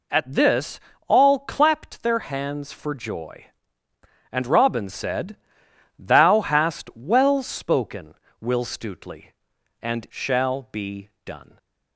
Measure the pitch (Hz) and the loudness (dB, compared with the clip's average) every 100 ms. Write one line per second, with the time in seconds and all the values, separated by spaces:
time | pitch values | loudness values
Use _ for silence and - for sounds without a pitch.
0 | _ 147 135 147 277 123 - - - _ | _ -2 0 2 2 2 -2 -16 -20 _
1 | _ 233 277 277 - - 302 302 - - | _ 4 4 2 -4 2 2 2 -8 -6
2 | 233 233 - 139 139 147 143 - 147 139 | -2 -2 -4 -6 -4 -6 -10 -8 -8 -6
3 | 113 90 78 50 - _ _ _ _ _ | -6 -8 -8 -16 -20 _ _ _ _ _
4 | _ _ _ 127 123 170 262 127 101 - | _ _ _ -6 2 4 4 0 -6 -6
5 | 95 95 185 208 _ _ _ _ _ - | -6 -4 -6 -12 _ _ _ _ _ -20
6 | 95 135 165 214 - 151 165 - - - | 4 6 8 4 2 0 0 -4 -16 -14
7 | 135 240 277 277 254 - - 147 113 101 | 0 2 4 0 -4 -10 -2 -2 -2 -10
8 | 78 - _ _ 113 123 120 - 110 92 | -14 -20 _ _ -2 -2 -2 -8 -10 -10
9 | 92 80 - _ _ _ _ _ 113 117 | -12 -14 -18 _ _ _ _ _ -6 -6
10 | - - - 127 131 131 123 110 101 101 | -8 -10 -2 0 0 -4 -8 -8 -6 -8
11 | 98 _ - 76 - _ _ _ _ | -14 _ -14 -14 -16 _ _ _ _